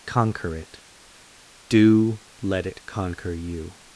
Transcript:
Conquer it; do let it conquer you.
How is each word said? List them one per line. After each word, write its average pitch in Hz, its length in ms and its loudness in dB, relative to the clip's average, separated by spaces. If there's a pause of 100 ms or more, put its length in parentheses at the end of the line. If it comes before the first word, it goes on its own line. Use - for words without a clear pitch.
Conquer 110 500 -2
it; - 240 -16 (880)
do 110 500 6 (220)
let 92 240 -2
it - 200 -10
conquer 90 480 -8
you. 85 420 -10 (200)